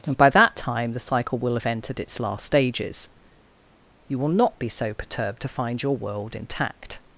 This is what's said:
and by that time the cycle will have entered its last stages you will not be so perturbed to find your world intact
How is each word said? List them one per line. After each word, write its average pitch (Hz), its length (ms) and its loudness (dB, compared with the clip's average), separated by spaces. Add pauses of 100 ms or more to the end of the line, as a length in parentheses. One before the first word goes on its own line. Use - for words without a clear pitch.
and 139 120 -2
by 139 140 10
that 214 240 6
time 117 380 -2
the 120 60 -6
cycle 120 380 0
will 120 160 0
have 117 120 -2
entered 117 340 -4
its - 200 -2
last 104 260 0
stages - 640 2 (1000)
you 135 100 -4
will 143 100 0
not 208 300 2
be 120 100 -4
so 110 260 -2
perturbed - 460 -6
to - 80 -6
find 120 340 -4
your 139 140 0
world 104 380 -6
intact - 640 -6 (200)